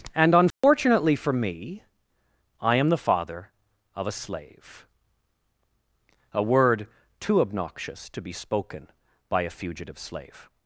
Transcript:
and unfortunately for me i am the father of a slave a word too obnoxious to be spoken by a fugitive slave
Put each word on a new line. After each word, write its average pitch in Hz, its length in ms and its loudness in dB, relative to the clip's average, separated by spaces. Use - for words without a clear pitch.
and 160 220 6
unfortunately 180 800 4
for 139 180 -2
me 117 500 -6
i 117 180 2
am 143 120 2
the 165 80 2
father 87 540 -4
of 95 120 -6
a 104 40 -4
slave - 760 -14
a 107 100 0
word 117 440 2
too 202 220 2
obnoxious 98 680 -6
to - 120 -12
be 90 120 -12
spoken 92 540 -8
by 92 140 0
a 85 80 -6
fugitive 85 480 -12
slave - 500 -16